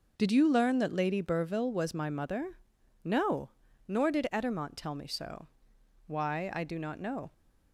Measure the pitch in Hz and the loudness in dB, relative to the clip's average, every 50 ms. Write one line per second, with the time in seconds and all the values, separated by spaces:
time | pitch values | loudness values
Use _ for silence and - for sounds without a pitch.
0 | _ _ _ - 214 190 214 262 311 320 269 240 240 247 262 254 226 - - 185 | _ _ _ 0 2 6 6 6 6 8 6 6 6 4 4 2 2 2 2 2
1 | 185 190 196 202 180 - 170 165 165 165 196 220 240 254 226 185 160 160 - 160 | 2 2 2 0 0 0 0 0 0 0 0 -2 -2 0 0 -2 -2 -2 -2 -4
2 | 151 151 147 147 143 139 185 233 320 370 359 - - _ _ _ _ _ _ _ | -4 -2 -2 -4 -4 -4 -4 -4 -4 -6 -10 -14 -20 _ _ _ _ _ _ _
3 | _ 170 202 269 392 415 - 139 143 - _ _ _ _ - _ _ - 190 226 | _ 0 2 2 2 2 0 -2 -4 -10 _ _ _ _ -20 _ _ -4 0 2
4 | 277 320 294 302 269 - - 220 220 254 220 170 147 143 - - - 160 147 143 | 2 2 2 0 -2 0 -2 -2 -2 -2 -2 -2 -4 -6 -8 -8 -6 -6 -6 -6
5 | - - - - - - - - - - _ _ - - _ _ _ _ _ - | -8 -8 -8 -8 -8 -10 -10 -12 -14 -18 _ _ -20 -20 _ _ _ _ _ -20
6 | - - 151 151 151 147 147 160 180 190 - 165 170 151 170 165 156 156 151 - | -12 -6 -4 -2 0 0 0 -2 -2 -4 -4 -4 -4 -4 -4 -6 -4 -6 -6 -6
7 | 185 214 277 240 135 - _ _ _ - _ _ _ _ | -6 -6 -6 -6 -8 -10 _ _ _ -20 _ _ _ _